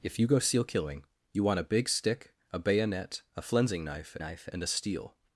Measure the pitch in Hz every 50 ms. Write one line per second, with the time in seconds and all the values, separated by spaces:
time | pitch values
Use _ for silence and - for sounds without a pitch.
0 | - 90 - - 113 120 143 127 - - - 120 113 - - 101 78 73 71 71
1 | - _ _ _ _ _ _ 101 101 104 98 92 - - 107 113 123 - - -
2 | - 107 117 - - - _ _ _ _ - 87 85 101 98 104 110 107 95 92
3 | 98 - - - _ _ _ - - - 117 117 123 117 92 85 80 76 73 76
4 | 78 - - - 78 78 - - - - - 90 90 - - - - 104 95 76
5 | - - _ _ _ _ _